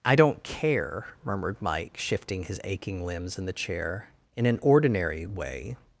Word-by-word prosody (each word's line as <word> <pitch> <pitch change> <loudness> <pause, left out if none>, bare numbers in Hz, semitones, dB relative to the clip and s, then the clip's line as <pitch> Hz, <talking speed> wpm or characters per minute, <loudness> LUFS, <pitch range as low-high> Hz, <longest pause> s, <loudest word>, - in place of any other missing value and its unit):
"I 125 +2 +7
don't 150 -1 +7
care," 155 -3 -1
murmured 100 -1 -3
Mike, - - -3
shifting 95 -2 -3
his 95 -3 -7
aching 95 -1 -5
limbs 90 +1 -6
in 95 - -6
the 95 - -4
chair. - - -4 0.3
"In 120 0 +2
an 120 -1 +4
ordinary 105 - +5
way 95 -4 -7
100 Hz, 160 wpm, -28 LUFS, 90-125 Hz, 0.3 s, I